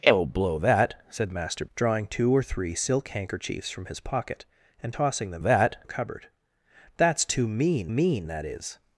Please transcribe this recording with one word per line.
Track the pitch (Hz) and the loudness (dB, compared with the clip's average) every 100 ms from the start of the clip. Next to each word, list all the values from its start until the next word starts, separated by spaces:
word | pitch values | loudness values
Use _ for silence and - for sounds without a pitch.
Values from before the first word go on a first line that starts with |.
| - | 6
"Oh, | 101 | 6
blow | 78 92 95 78 | 4 0 0 2
that!" | 98 104 117 - _ | 4 4 4 0 _
said | - 101 | -6 -4
Master: | 90 82 - - - | -4 -6 -6 -8 -2
Drawing | 117 110 104 | 0 0 -4
two | - 120 | 0 4
or | 135 | 4
three | 127 - 87 | 2 -4 -4
silk | 82 - 131 - | -4 -2 -2 -2
handkerchiefs | 107 95 92 - 90 - | -8 -6 -8 -6 -8 -8
from | - 95 | -12 -12
his | 78 | -10
pocket, | - 123 - - - _ _ _ | -6 -6 -6 -12 -14 _ _ _
and | 120 | -10
tossing | - 143 - 101 | -2 -2 -2 -6
them | 85 | -2
that | 87 113 110 - | 2 4 4 0
a | - | -10
cupboard, | - - - - _ _ _ _ - - - | -8 -6 -8 -16 _ _ _ _ -20 -20 2
"that's | 170 156 - | 2 2 -2
too | - 117 | 0 0
mean | 110 160 151 82 | 2 2 0 0
mean; | 117 180 123 80 | 2 2 2 -2
that | 80 | -6
is." | 76 - - - _ | -6 -8 -10 -16 _